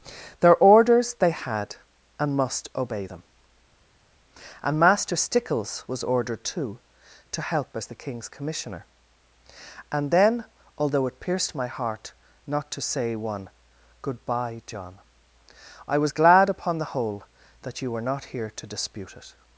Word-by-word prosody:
Their 175 -1 +9
orders 235 +4 +8
they 185 -7 +3
had, 110 -10 -5 0.4
and 145 -1 -1
must 135 -2 -1
obey 115 -6 -4
them; 95 - -13 1.4
and 145 +2 -1
Master 180 +1 +5
Stickles 165 - -1
was 130 0 -5
ordered 120 -3 -2
too, - - -5 0.5
to - - -4
help - - -3
as - - -5
the - - -16
King's 120 -5 -9
Commissioner. 155 +3 -8 1.0
And 145 -1 -2
then, 215 +7 +4 0.3
although 145 -2 0
it 125 - -7
pierced 180 0 -2
my 130 -4 -4
heart 115 -4 -7 0.3
not 145 +1 -4
to 140 - -6
say 120 -3 -2
one 105 -4 -7 0.5
"goodbye, 120 -2 -5
John," 95 -3 -13 0.9
I 145 - +1
was 150 0 -1
glad 180 +5 +8
upon 175 -3 -3
the 155 - -6
whole 105 -3 -4 0.4
that - - -9
you 125 - -4
were 115 -1 -4
not 135 +3 -5
here 115 -4 -5
to 110 - -12
dispute 105 -2 -7
it. - - -19
135 Hz, 145 wpm, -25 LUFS, 115-165 Hz, 1.4 s, Their